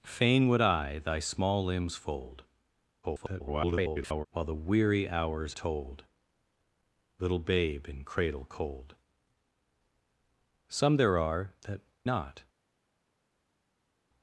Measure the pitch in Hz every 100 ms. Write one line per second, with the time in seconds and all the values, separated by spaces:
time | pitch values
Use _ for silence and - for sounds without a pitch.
0 | - - 120 131 131 120 107 85 71 76
1 | 76 78 - - 95 101 92 90 87 -
2 | - 71 64 - - _ _ _ _ _
3 | - 73 - 92 71 73 85 87 90 76
4 | 69 78 76 85 78 78 80 107 107 101
5 | 92 85 80 78 78 - 85 76 69 69
6 | - _ _ _ _ _ _ _ _ _
7 | _ _ 90 90 82 92 82 71 - 69
8 | 69 - 85 69 67 - 76 67 65 -
9 | _ _ _ _ _ _ _ _ _ _
10 | _ _ _ _ _ _ _ - 143 147
11 | 113 90 80 82 98 _ - 98 _ _
12 | - 117 69 - _ _ _ _ _ _
13 | _ _ _ _ _ _ _ _ _ _
14 | _ _